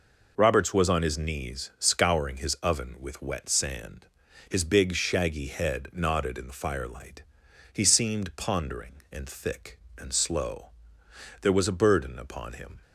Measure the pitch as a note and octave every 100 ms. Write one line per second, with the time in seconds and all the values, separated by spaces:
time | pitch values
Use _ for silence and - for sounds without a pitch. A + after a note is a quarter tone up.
0 | _ _ _ - A2 A2 F#2+ G2 F2+ F2
1 | D#2+ D2 D#2+ D2+ B1 B1+ - _ - -
2 | F2+ E2 C#2 C2+ D2+ - F2 D2 B1 A1+
3 | C2 - C#2 C2+ - - C#2+ B1 G1+ -
4 | _ _ _ - - G2 D#2+ G2+ F#2 F2
5 | - F#2 F2 D2+ C#2 - E2 B1+ C2+ F2
6 | E2 D#2 C2+ B1+ B1 - D#2+ C#2 A#1+ A#1+
7 | - - - _ _ - - - G2 -
8 | A2+ G#2+ - - - F#2+ C#2+ B1 - -
9 | - C#2 C2+ - - - - - - -
10 | C#2 - - D#2+ A#1+ G1+ - - - -
11 | - - - - G2+ F#2+ F#2 F2+ G#2+ F#2
12 | C2 B1 A#1+ C2 A#1 A#1+ - - _